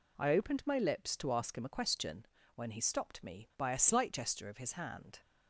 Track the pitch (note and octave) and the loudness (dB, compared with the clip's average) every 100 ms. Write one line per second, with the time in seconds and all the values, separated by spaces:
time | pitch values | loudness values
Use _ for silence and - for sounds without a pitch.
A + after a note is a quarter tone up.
0 | _ - C#3+ E3 - C#4+ - C#4 F3+ - | _ -2 4 4 4 0 2 2 2 0
1 | - - C#3 A#2 A2+ - A#2 - A#3+ - | -4 -2 2 2 0 -6 -6 -4 -2 -2
2 | - E2+ - _ - - A#2 A2 - - | -2 -6 -12 _ -18 -8 -6 -2 0 0
3 | - - - C3 A2+ - C3+ B2+ C3+ A#3 | -4 -10 -10 -12 -14 -2 0 4 6 6
4 | B3+ - A2+ - G2+ G#2 B2+ - D3 - | 2 -2 -4 -4 -6 -8 -8 -6 -8 -8
5 | - - _ _ | -14 -20 _ _